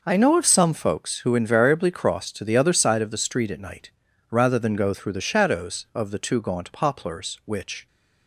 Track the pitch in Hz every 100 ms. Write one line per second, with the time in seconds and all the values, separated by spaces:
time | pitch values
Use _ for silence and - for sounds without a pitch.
0 | - 180 254 339 - - 170 147 98 -
1 | - - 131 120 110 113 123 160 180 -
2 | 110 87 - - 104 117 156 175 123 110
3 | 107 110 - 131 107 85 95 - - _
4 | _ _ _ 113 127 123 110 104 101 95
5 | 107 95 - 214 190 90 87 - - 117
6 | 104 101 - 123 104 90 87 - 151 -
7 | 87 82 - - - 104 - - - _
8 | _ _